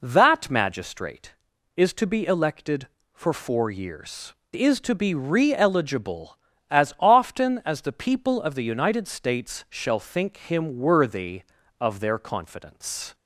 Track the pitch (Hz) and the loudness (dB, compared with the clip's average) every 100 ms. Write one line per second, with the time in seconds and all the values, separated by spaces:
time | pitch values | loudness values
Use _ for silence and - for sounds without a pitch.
0 | 127 139 262 320 - 127 98 92 87 - | 2 6 6 4 0 0 0 -2 -12 -10
1 | 82 58 - _ _ _ _ - 180 - | -10 -10 -20 _ _ _ _ 0 0 2
2 | 202 220 170 180 156 - - 143 135 _ | -2 -2 -2 0 0 -2 -6 -6 -6 _
3 | _ _ 170 147 - 120 110 95 92 78 | _ _ -4 -4 -2 -2 -2 -4 -10 -10
4 | - - - _ _ - 269 269 - 214 | -16 -16 -18 _ _ 0 2 2 -2 -2
5 | 202 156 135 202 294 277 202 185 147 135 | 0 -2 0 2 2 4 2 2 -2 -4
6 | 98 82 80 - _ _ _ 143 143 - | -4 -10 -12 -20 _ _ _ 2 2 2
7 | 196 247 240 - 254 247 - 151 - - | 6 6 6 -2 -2 0 -4 -4 -6 -4
8 | - 254 262 247 156 135 113 113 170 226 | -2 0 0 -2 -2 -4 -4 0 0 0
9 | 196 - 127 123 - - - - - 110 | -6 -6 -2 -2 -6 -16 -14 -8 -2 -4
10 | - 175 196 - - 165 160 123 139 170 | -2 -4 -4 -8 -4 -2 -2 -2 4 4
11 | 127 98 90 92 _ _ _ _ 117 98 | 4 0 -6 -10 _ _ _ _ -2 -2
12 | 107 110 - 104 82 - 73 _ - - | -4 -4 -4 -8 -8 -16 -18 _ -12 -10
13 | - - | -12 -18